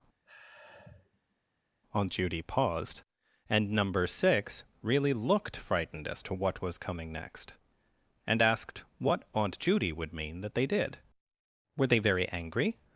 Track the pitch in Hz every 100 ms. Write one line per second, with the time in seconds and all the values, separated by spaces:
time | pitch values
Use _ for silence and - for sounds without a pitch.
0 | _ _ _ - - - - - - -
1 | _ _ _ _ _ _ _ _ _ 104
2 | 95 - 90 82 - - 123 85 85 -
3 | _ _ _ _ _ 107 104 107 101 92
4 | 90 - 185 120 - - - _ 107 139
5 | 139 123 120 202 - - - 90 82 80
6 | 71 - - 95 95 - 90 - - 87
7 | 80 78 - - - - _ _ _ _
8 | _ _ - 113 113 113 - - - _
9 | 123 185 - 110 104 - - 208 92 78
10 | 78 80 76 85 104 - 135 202 - -
11 | _ _ _ _ _ _ _ - 131 120
12 | 104 92 92 87 82 113 185 - _